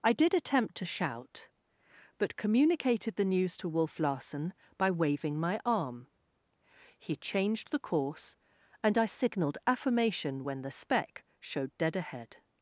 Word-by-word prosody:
I 225 - +6
did 325 +7 +4
attempt 275 - +2
to 185 - -4
shout, - - -5 0.7
but - - -1
communicated 240 -1 +3
the 200 - +2
news 185 -2 +1
to - - -5
Wolf 160 -1 -1
Larsen 145 +3 -2 0.2
by 190 0 +4
waving 150 -3 0
my 175 +7 0
arm. 140 - 0 0.9
He - - -4
changed 205 +3 -1
the 295 - +1
course, 150 - -3 0.4
and 215 0 +4
I 225 - +6
signalled 190 - -1
affirmation 230 - +1
when 135 -1 -5
the 135 - -6
speck 135 - -2 0.2
showed 135 0 -5
dead 160 +1 +1
ahead. 125 -11 -7
185 Hz, 145 wpm, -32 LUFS, 145-225 Hz, 0.9 s, I